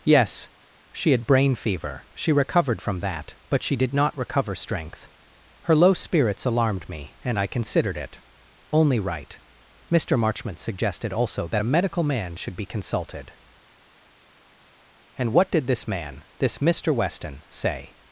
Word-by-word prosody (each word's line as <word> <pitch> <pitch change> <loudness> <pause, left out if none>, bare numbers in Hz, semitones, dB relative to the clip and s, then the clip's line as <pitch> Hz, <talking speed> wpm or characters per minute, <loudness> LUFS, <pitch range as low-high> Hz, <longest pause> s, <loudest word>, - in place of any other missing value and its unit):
"Yes; 145 -8 +5 0.4
she - - +2
had 120 -2 +2
brain 135 0 +5
fever: 95 -9 -5
she 160 - 0
recovered 140 -3 +2
from 100 -4 -4
that, 90 -6 -6
but - - +1
she 140 - +1
did 130 +1 0
not 145 +1 +2
recover 125 -5 -2
strength. 85 -5 -6 0.5
Her 165 -2 +4
low 180 +5 +8
spirits 140 - +1
alarmed 115 -6 0
me, 75 -5 -12
and 120 -4 -2
I 100 - +1
considered 115 -2 +1
it - - -10 0.5
only 150 -5 +4
right 85 -8 -6 0.5
Mister 170 -5 +3
Marchmont 110 -5 -1
suggested 100 -5 -2
also 85 - -1
that 105 -2 0
a - - -1
medical 170 - +1
man 110 - -2
should 85 - -6
be 105 - -5
consulted." 105 -2 -3 1.8
"And 120 -3 -2
what 190 +8 +5
did 155 -7 +1
this 120 -4 0
man, 75 -8 -6 0.2
this - - +2
Mister 165 +1 +3
Weston, 80 - -3
say?" - - -3
120 Hz, 150 wpm, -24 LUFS, 95-145 Hz, 1.8 s, low